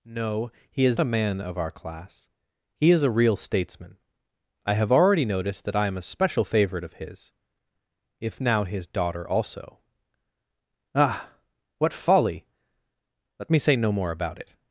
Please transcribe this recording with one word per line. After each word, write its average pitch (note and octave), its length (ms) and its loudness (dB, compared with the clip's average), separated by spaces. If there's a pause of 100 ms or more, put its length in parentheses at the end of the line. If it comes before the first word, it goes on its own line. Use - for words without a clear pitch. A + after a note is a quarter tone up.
No, A2+ 480 -4 (180)
he C3 160 2
is B2 140 4
a D#3+ 60 2
man A2 340 0
of F2+ 180 -6
our E2 140 -4
class; - 580 -14 (480)
he D#3 120 4
is E3+ 140 4
a C3 80 2
real A2+ 240 4
statesman. - 640 -6 (680)
I G#2 80 0
have G#2+ 180 0
already E3+ 320 4
noticed G2 420 -4
that G2+ 100 -4
I G#2 100 2
am F#2+ 120 -4
a F#2 40 -6
special - 420 -2
favourite F#2 400 0
of E2+ 100 -14
his. - 380 -14 (880)
If A2+ 220 -8
now A2+ 220 0
his F#2 240 -6
daughter F2 420 -4
also - 480 -4 (1160)
ah! C3+ 340 0 (480)
what D#3 160 0
folly A#2 540 0 (920)
let - 140 -6
me D#3+ 80 4
say C#3+ 160 4
no A2+ 160 2
more F#2+ 180 -2
about E2 300 -6
it! - 160 -16 (160)